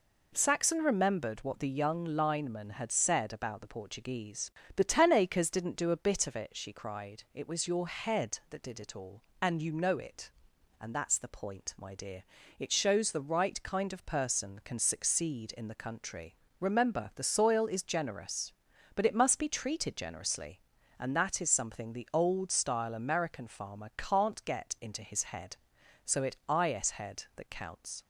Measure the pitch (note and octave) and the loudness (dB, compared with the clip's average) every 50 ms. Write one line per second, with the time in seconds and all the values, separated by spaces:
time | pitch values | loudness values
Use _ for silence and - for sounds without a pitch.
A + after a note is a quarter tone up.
0 | _ _ _ _ _ _ - - - C#4+ C#4+ C#4 - - E4 D#4+ D#4 D4+ A3+ F#3 | _ _ _ _ _ _ -2 2 4 4 4 4 4 2 4 4 4 4 6 6
1 | F#3 G3 G3+ F3 C#3 A2+ A2 - - C3+ - - D3+ C3+ C3+ C#3 D3 D3+ E3 E3+ | 6 4 4 2 0 -2 -4 -2 -4 -4 -2 -2 -2 -2 0 2 2 2 2 0
2 | E3+ E3 D3+ D#3 D#3 D3+ D3+ D3+ D3 C3 A2 G#2+ G#2 G#2 G#2 - B2+ A2+ - - | -2 -2 2 2 2 2 2 0 -2 -4 -6 -6 -8 -10 -6 -6 -4 0 2 2
3 | - - E3+ C#3+ A2 G#2+ A2+ G#2+ A#2+ A2 G#2 G2 - G2+ - A#2 G#2 - - - | 4 4 4 4 2 0 -4 -4 -4 -4 -4 -6 -12 -10 -8 -8 -8 -8 -10 -8
4 | A2 B2+ B2+ A#2+ G#2+ G#2 G2+ - - - _ - - - - - G3 - - - | -6 -6 -6 -6 -6 -8 -8 -8 -8 -8 _ -20 -20 -6 2 2 4 4 8 6
5 | D#4+ F4 E4 A3+ F#3 F3+ - F#3 E3+ - - F#3 F3 F3 G#2+ - F3 E3+ E3+ D#3 | 8 8 8 8 6 6 2 0 0 2 0 -2 -2 -2 -2 0 2 2 2 4
6 | _ G3+ G3 - - - - A2+ G#2 - - - - G#2 G#2 - - A2 G#2 G#2 | _ 2 2 2 -2 -2 -2 -8 -8 -8 -10 -10 -10 -10 -12 -10 -8 -6 -6 -6
7 | G#2 G2+ G#2 - - _ _ C3+ C#3 - E3+ E3 - F3 F3 F3 F3 E3 - - | -8 -10 -12 -16 -20 _ _ -10 -6 -4 -2 -2 0 0 0 0 0 -2 -6 -6
8 | - A3 A3+ G3 B2+ G#2 - - - _ - - - C3 A2+ A2 G#2+ - - G#2 | -2 0 0 0 0 0 -4 -10 -10 _ -14 -10 -10 -10 -10 -10 -12 -10 -10 -10
9 | F#2+ F#2 G2 G#2+ _ _ _ - F#3 F3+ E3+ D#3+ D#3 E3 D3+ D#3+ F3 F#3 F3+ B2 | -10 -10 -14 -18 _ _ _ -2 0 0 0 0 -2 -2 -2 0 2 2 0 0
10 | - - _ - - - _ - - - _ _ _ _ _ _ A2 A2+ A#2 D3 | -4 -10 _ -16 -16 -16 _ -20 -20 -20 _ _ _ _ _ _ -10 -6 -4 -4
11 | C#3+ - - - - - - - - G#2 G2 F#2 _ - - - G2 F#2+ G2 - | 0 0 -2 -2 -2 -10 -12 -8 -8 -8 -8 -8 _ -12 -12 -10 -12 -12 -12 -10
12 | G#2 G2 F#2 F#2 - _ - - - - - - C3+ - - - - G3+ G3+ G#3+ | -10 -10 -10 -12 -14 _ -20 -20 -20 -20 -10 -8 -2 0 0 2 4 6 4 4
13 | A3 - - D3+ C#3 D3 E3 E3+ F#3 G3+ - - - - - F#3+ G3 F#3+ F#3+ F3+ | 4 2 -2 -2 -2 0 2 2 2 2 0 -6 -6 -2 -2 0 0 -2 -4 -8
14 | - - - D3 C3 A#2+ - - G2+ G2 G2 G2+ _ - C3 A2+ - - - - | -6 -2 0 0 2 2 0 -2 -2 -4 -10 -12 _ -6 -2 0 0 0 0 0
15 | - - - - E3+ E3 C#3+ A#2+ A2 G#2+ - - A2+ G#2+ A2 - - A#2 A2+ A2 | 0 0 2 2 0 0 -2 -4 -6 -8 -8 -8 -8 -8 -8 -8 -8 -8 -8 -8
16 | - - - F2 E2 E2 _ _ _ _ _ _ F3 G3 G#3 A3+ B3 B3 G3+ A#2+ | -10 -10 -10 -10 -10 -12 _ _ _ _ _ _ -2 2 4 4 4 4 2 -2
17 | G#2+ G2 - - C3+ - - - G#3+ A3+ A3+ A3 A3+ - F3 F#3+ - - - E3 | -4 -4 -8 -4 -2 0 4 6 6 6 6 4 4 2 0 -4 -2 0 0 0
18 | D3+ A#2+ G2+ F#2 E2+ - - - - - _ _ _ _ _ - - - - - | 0 -2 -4 -8 -8 -6 -6 -6 -6 -6 _ _ _ _ _ -20 -20 -6 -2 4
19 | G3 G#3+ - A3 B3+ C4 - - D#4 D4+ - - - B3+ D#4+ E4 - C#3 - - | 4 4 6 6 6 6 6 2 2 -2 -2 -2 -2 -4 -2 -2 -4 -6 -4 -6
20 | F#2 E2 E2 D#2+ - - - - D#2 D2 - _ _ _ _ _ _ _ _ - | -8 -8 -8 -4 -4 -4 -2 -2 -6 -12 -12 _ _ _ _ _ _ _ _ -6
21 | B2 C3 C3+ D#3+ F3+ G3 - - F3 - - - A#2+ A2+ - - A2+ A2+ A2+ B2 | -4 0 2 2 2 0 -2 -2 2 4 4 4 2 -4 -8 -10 -10 -8 -8 -10
22 | A2+ - - D#3+ E3+ F3+ F#3 F#3+ F#3+ F3+ - - - D3 B2+ A#2 A#2 A2+ A2+ A2 | -8 0 2 4 4 4 2 0 0 0 0 0 0 0 0 -2 -2 -4 -4 -4
23 | A#2 C3+ D#3 F3 E3+ D#3+ - - B2 A2 - - G#2 G2 G2+ G2+ G#2+ G#2+ _ - | -2 0 0 0 0 -2 -6 -12 -14 -14 -10 -10 -10 -10 -8 -12 -12 -12 _ -10
24 | - - G3+ G3 G#3 A3 - - _ - C3+ A2+ - _ - _ - A2 G2+ - | -2 2 4 4 4 2 0 -4 _ -4 -4 -4 -4 _ -10 _ -8 -10 -10 -10
25 | G2 - A2 G#2 - - - F#2+ E2+ - - _ _ _ _ _ _ - - _ | -12 -4 -4 -4 -4 -2 -6 -10 -10 -12 -16 _ _ _ _ _ _ -20 -20 _
26 | _ - - C#3+ C3+ C3 - _ _ - D3+ E3 F3 D#3+ B2 G2 - - - - | _ -2 0 0 0 -2 -4 _ _ 2 4 4 4 2 0 0 -2 -4 -4 -4
27 | A2 G2 G2+ - - - _ - - _ - - G2+ E2 F2+ _ - - - - | -8 -8 -8 -12 -14 -14 _ -16 -14 _ -10 -10 -10 -10 -12 _ -12 -12 -12 -10
28 | _ | _